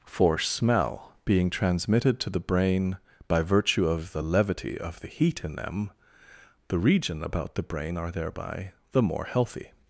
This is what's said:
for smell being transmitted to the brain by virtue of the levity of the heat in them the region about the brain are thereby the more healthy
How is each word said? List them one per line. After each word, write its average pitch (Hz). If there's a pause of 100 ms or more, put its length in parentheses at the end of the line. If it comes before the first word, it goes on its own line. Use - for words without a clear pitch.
for 82
smell - (120)
being 90
transmitted 107
to -
the 92
brain 92 (300)
by 82
virtue 95
of 82
the 78
levity 87
of -
the -
heat -
in 78
them 101 (800)
the 90
region 98
about 82
the 90
brain 82
are 85
thereby 82 (200)
the 131
more 78
healthy - (160)